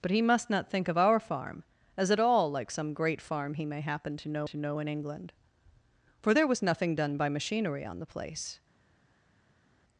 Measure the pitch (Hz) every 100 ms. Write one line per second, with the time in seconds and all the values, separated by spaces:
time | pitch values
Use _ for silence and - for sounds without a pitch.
0 | 180 214 233 233 - 196 - 196 180 170
1 | 190 220 - 143 - - - _ _ -
2 | 190 208 233 233 160 143 107 - 151 147
3 | 160 156 - 151 143 147 151 147 151 147
4 | - 147 151 151 151 147 147 147 151 151
5 | 147 147 175 _ _ _ - _ _ _
6 | _ _ 214 240 302 247 190 160 175 156
7 | 147 143 147 147 - 214 196 139 107 87
8 | 156 - - 160 - - _ _ _ _
9 | _ _ _ _ _ _ _ _ _